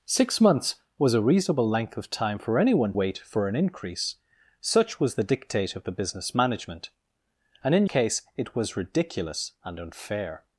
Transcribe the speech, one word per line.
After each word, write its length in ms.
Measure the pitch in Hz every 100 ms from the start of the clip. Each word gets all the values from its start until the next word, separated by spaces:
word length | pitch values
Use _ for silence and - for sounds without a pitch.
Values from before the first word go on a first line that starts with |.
Six 360 | - - 254 -
months 340 | 220 139 - - _ _
was 160 | 139
a 80 | 113
reasonable 480 | 110 190 185 139 113
length 280 | 110 113 -
of 120 | -
time 280 | - 110 104
for 220 | - 117
anyone 340 | 240 196 107
wait 260 | 101 95 -
for 300 | - 113 98
an 80 | 101
increase 600 | 190 - 92 87 - - _ _ _ _
such 380 | - 226 226 -
was 160 | 135
the 80 | -
dictate 540 | 104 135 - 107 95 95
of 80 |
the 80 | -
business 420 | 92 95 95 -
management 560 | 117 127 110 - 85 - _ _ _ _ _ _ _
and 120 | 135
in 120 | 180
Case 380 | 202 135 113 - _ -
it 180 | 127
was 220 | 123 113 -
ridiculous 760 | 90 156 165 - 82 - - _
and 160 | 90 85
unfair. 640 | 85 - - 104 90 78 _